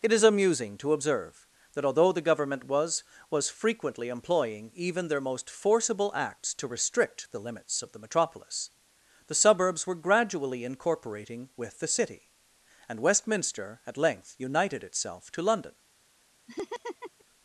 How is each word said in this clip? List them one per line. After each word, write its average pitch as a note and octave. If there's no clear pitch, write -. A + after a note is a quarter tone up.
It A3
is A3
amusing F3
to C#3+
observe, C3+
that C#3+
although D3+
the E3+
government C#3+
was D3
was C#3+
frequently D3
employing A#2
even F3
their C#3+
most C3
forcible G#3
acts -
to -
restrict -
the A2+
limits A2+
of A#2
the -
metropolis, -
the D#3
suburbs F#3
were F#3
gradually E3+
incorporating B2
with A#2
the D#3+
city, -
and A2+
Westminster D3+
at B2
length C3+
united C#3
itself F#2
to E3
London. G3+